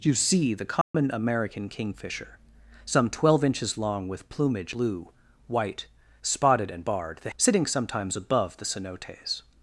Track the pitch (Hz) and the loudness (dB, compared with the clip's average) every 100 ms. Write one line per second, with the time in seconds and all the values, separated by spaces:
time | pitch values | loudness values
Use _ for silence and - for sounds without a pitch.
0 | 156 127 - 185 139 101 98 - - - | 2 2 4 4 2 0 -2 -2 0 0
1 | 139 117 113 117 104 - 101 - 110 - | 0 0 0 0 -2 -6 -10 -6 -8 -6
2 | 90 - - - - - - - - 143 | -8 -10 -12 -20 -20 -20 -20 -18 0 2
3 | 117 - 156 156 139 123 110 - 107 101 | 2 4 4 6 4 0 -4 -2 -2 -2
4 | 92 95 - - 143 110 85 117 120 90 | -4 -8 -10 -2 0 0 -4 -2 -2 -2
5 | - _ _ _ - 117 104 - - _ | -10 _ _ _ -4 -2 -2 -6 -14 _
6 | _ - - - 139 123 98 90 85 98 | _ -8 -4 2 4 4 2 -4 -2 -2
7 | 82 82 113 - - 196 147 135 113 113 | -4 -8 -12 2 4 4 2 -2 -2 -4
8 | 98 104 - 127 92 - 101 101 95 90 | -4 -6 2 2 2 -4 -8 -6 -8 -10
9 | - - - - - _ | -14 -12 -8 -8 -10 _